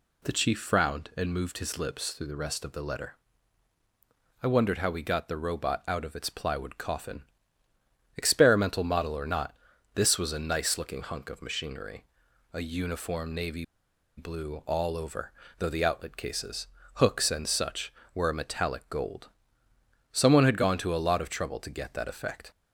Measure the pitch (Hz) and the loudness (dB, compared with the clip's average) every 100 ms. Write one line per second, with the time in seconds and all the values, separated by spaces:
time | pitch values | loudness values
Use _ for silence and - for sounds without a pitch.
0 | _ _ - - - 110 - 98 80 73 | _ _ -4 0 0 0 2 2 2 0
1 | - - 90 87 90 - - - 76 - | -8 -4 -2 0 -2 -4 -8 -4 -6 -4
2 | - - 73 73 73 - 73 76 71 64 | -8 -6 -8 -6 -4 -6 -6 -8 -6 -6
3 | - - _ _ _ _ _ _ _ _ | -8 -14 _ _ _ _ _ _ _ _
4 | _ _ _ _ 127 123 107 82 92 85 | _ _ _ _ 2 4 4 2 0 -2
5 | 78 85 - 80 85 85 71 67 - 87 | 0 -2 0 -4 -2 -2 -2 -2 -2 -4
6 | 78 - - - - 71 65 - - 76 | -4 -8 -10 -4 -2 -2 -6 -8 -6 -6
7 | - 71 - _ _ _ _ _ _ _ | -6 -14 -16 _ _ _ _ _ _ _
8 | _ - - - 139 104 95 - 87 85 | _ -4 0 8 8 8 2 0 0 0
9 | 78 76 73 85 69 - _ _ _ - | 0 -4 -2 -2 -4 -10 _ _ _ 2
10 | 104 - 80 76 78 80 - - 80 67 | 2 2 0 -2 0 0 0 -2 -4 -8
11 | - 73 - - - - 78 65 50 - | -8 -10 -10 -12 -8 -6 -6 -10 -12 -14
12 | _ _ _ _ _ 87 82 87 90 82 | _ _ _ _ _ -8 -6 -4 -2 -4
13 | - 85 82 82 85 80 82 _ _ _ | -4 -4 -4 -4 -4 -6 -10 _ _ _
14 | _ - 87 82 76 76 - 80 85 82 | _ -14 -8 -6 -6 -8 -2 0 0 -2
15 | 80 - - - - - 82 80 82 - | -4 -6 -8 -16 -20 -4 -2 2 2 2
16 | - - - - - - - - - - | -8 -8 -6 -6 -6 -10 -12 -18 -18 4
17 | 117 - - 78 78 - - - - - | 4 4 0 0 -2 0 -2 -4 -10 -14
18 | - 90 85 78 - - 85 64 _ 76 | -8 0 0 0 -6 -2 -2 -2 _ -4
19 | 52 50 - _ _ _ _ _ _ _ | -4 -6 -16 _ _ _ _ _ _ _
20 | _ - 131 147 131 107 95 92 95 82 | _ 4 8 10 8 6 2 4 2 2
21 | 82 87 80 - 82 64 - 73 65 - | 4 2 0 -4 -4 -4 -8 -8 -6 -6
22 | - - - - - _ _ | -6 -6 -8 -8 -18 _ _